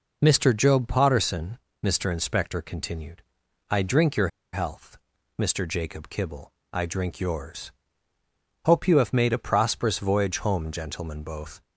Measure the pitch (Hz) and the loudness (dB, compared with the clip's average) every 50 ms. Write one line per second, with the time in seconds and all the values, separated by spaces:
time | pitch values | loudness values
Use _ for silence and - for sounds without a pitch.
0 | _ _ _ _ - 156 143 - - 135 113 107 127 139 139 131 120 - - 127 | _ _ _ _ 6 6 6 6 4 2 4 4 4 4 4 4 2 0 2 4
1 | 139 139 135 110 - - - 82 80 90 117 - _ _ _ _ - 101 90 - | 4 6 4 4 2 0 -4 -4 -6 -6 -8 -12 _ _ _ _ 0 0 0 0
2 | - 98 87 82 - - - 101 87 - - 85 - - - 82 - - 87 82 | 0 -2 -2 -2 -2 -2 0 -2 -2 -2 -4 -6 -6 -6 -8 -8 -6 -6 -6 -8
3 | 78 82 85 - _ _ _ _ _ _ _ _ _ _ 107 104 95 92 110 147 | -8 -12 -14 -18 _ _ _ _ _ _ _ _ _ _ -2 -2 0 2 2 2
4 | 170 156 - - 98 82 _ _ _ _ - 92 90 78 73 - - - - - | 2 2 2 0 -2 -2 _ _ _ _ -4 -4 -4 -4 -6 -10 -20 -20 -20 -20
5 | _ _ _ _ _ _ _ - - 92 - - 92 80 - 87 82 78 - - | _ _ _ _ _ _ _ -2 -2 -2 0 -2 -4 -2 -2 -4 -4 -4 -8 -12
6 | 76 - - - 95 80 73 69 69 - _ _ _ _ - 90 87 82 - 95 | -14 -8 -6 -6 -4 -4 -6 -12 -14 -16 _ _ _ _ -6 -4 -4 -2 -2 -2
7 | 90 87 - - 92 90 82 76 69 78 - - - - _ _ _ _ _ _ | -4 -4 -4 -4 -4 -2 -2 -4 -6 -10 -14 -14 -16 -16 _ _ _ _ _ _
8 | _ _ _ _ _ _ _ _ _ _ _ _ _ - 170 165 - 190 170 143 | _ _ _ _ _ _ _ _ _ _ _ _ _ 4 4 4 4 4 4 4
9 | 120 - - 123 120 120 123 120 - - - 104 110 104 - - - 113 98 - | 4 2 2 0 2 2 0 -2 -2 0 2 2 2 0 -2 -2 -2 -2 -2 -2
10 | 101 98 98 104 101 95 - - - 107 101 87 80 78 76 85 80 78 - - | 0 0 2 2 2 0 -2 -2 -2 0 0 0 -2 -4 -6 -8 -8 -8 -8 -8
11 | 85 80 76 76 78 80 80 78 78 - - - _ _ _ | -8 -8 -8 -8 -8 -8 -8 -10 -10 -12 -14 -20 _ _ _